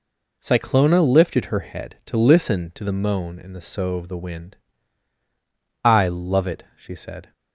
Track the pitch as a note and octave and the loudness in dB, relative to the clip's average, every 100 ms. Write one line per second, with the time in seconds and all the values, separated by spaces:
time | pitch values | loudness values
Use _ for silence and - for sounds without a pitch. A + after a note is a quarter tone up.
0 | _ _ _ _ - B2 - C3 D3+ F3 | _ _ _ _ -2 -2 2 2 4 4
1 | D3 C#3 F3 - - G2+ - F2+ - - | 4 4 4 0 -2 -6 -4 -10 -12 -16
2 | - A2+ A#2 E3+ - F#2+ E2+ - G2+ G2 | -6 2 6 6 4 -4 -4 -8 -6 -2
3 | G#2 G2 F2 F2 F#2+ F#2 - - F#2 F2+ | -2 -2 -4 -10 -14 -14 -12 -6 -4 -4
4 | F2 F2+ F2+ E2 E2+ _ _ _ _ _ | -6 -8 -8 -10 -12 _ _ _ _ _
5 | _ _ _ _ _ _ _ _ A#2+ A2 | _ _ _ _ _ _ _ _ 2 4
6 | F#2 F2 F2+ F#2+ F#2 E2 - _ - F2+ | 2 -2 0 0 0 -8 -14 _ -14 -14
7 | - F2 - _ _ | -12 -14 -16 _ _